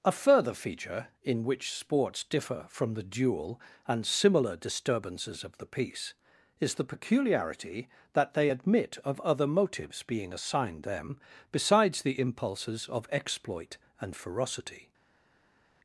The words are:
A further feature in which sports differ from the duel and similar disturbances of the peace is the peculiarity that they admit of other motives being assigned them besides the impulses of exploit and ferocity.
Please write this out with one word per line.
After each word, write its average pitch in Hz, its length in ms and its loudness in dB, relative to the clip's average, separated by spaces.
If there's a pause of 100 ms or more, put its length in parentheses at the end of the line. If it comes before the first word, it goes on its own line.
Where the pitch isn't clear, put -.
A 190 80 6
further 202 440 6
feature 98 540 -6 (120)
in 117 220 0
which 127 280 -2
sports - 520 -2
differ - 460 -2
from 113 260 -2
the 107 80 -6
duel 101 580 0 (260)
and 117 160 0
similar 139 520 4
disturbances 95 880 -4
of - 160 -14
the - 80 -10
peace - 480 -6 (440)
is - 140 0
the - 100 -2
peculiarity 123 1040 0 (260)
that 143 200 4
they 147 160 4
admit 160 560 2
of 139 160 -4
other 147 260 2
motives 160 580 -2
being 101 280 -6
assigned 90 520 -4
them 95 360 -6 (320)
besides 202 500 4
the 131 160 0
impulses 113 680 -4
of 117 240 -4
exploit - 640 -6 (240)
and 95 160 -8
ferocity. - 720 -6 (960)